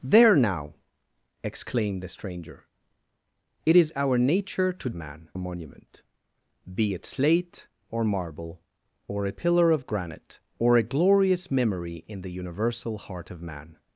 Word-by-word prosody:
"There 220 - +8
now!" 95 - +1 0.7
exclaimed 105 -6 -2
the 90 - -8
stranger; 90 -6 -9 1.0
"it 165 - +6
is 165 -3 +6
our 135 -2 +1
nature 185 +7 +1
to 155 -8 -5
man 80 -1 -11
a - - -9
monument, 90 -5 -9 0.6
be 100 +2 -1
it 90 - -9
slate, 165 +6 0 0.2
or 115 0 -1
marble, 85 -4 -4 0.4
or 100 0 -3
a 100 - -3
pillar 175 -1 +3
of 155 -5 +1
granite, 90 -7 -7 0.2
or 120 +1 +5
a 115 - +4
glorious 185 - +3
memory 90 -10 -1
in 100 -3 -9
the 95 -1 -8
universal 110 +6 -2
heart 90 -4 -10
of 85 -2 -11
man." 80 -1 -11
105 Hz, 140 wpm, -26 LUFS, 90-140 Hz, 1.0 s, There